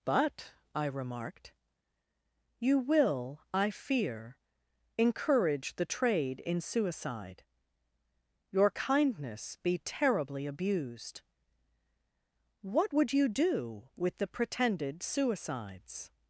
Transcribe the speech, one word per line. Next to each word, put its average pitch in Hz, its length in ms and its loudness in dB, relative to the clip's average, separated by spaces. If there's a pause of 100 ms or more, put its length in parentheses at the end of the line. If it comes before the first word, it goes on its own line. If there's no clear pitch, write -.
'But,' 220 500 0 (200)
I 151 120 -2
remarked, 131 680 -8 (1040)
'you 269 200 2
will, 196 640 2 (120)
I 196 180 2
fear, 127 680 -4 (580)
encourage 226 800 2
the 175 100 0
trade 160 560 0
in 175 200 -2
suicide. 127 800 -4 (1080)
Your 196 200 6
kindness 202 960 0
be 180 160 0
terribly 147 680 0
abused. 143 760 -4 (1400)
What 269 340 0
would 285 200 2
you 277 160 4
do 165 680 0
with 180 200 -2
the 196 120 -2
pretended 180 760 -2
suicides?' 135 1080 -6 (200)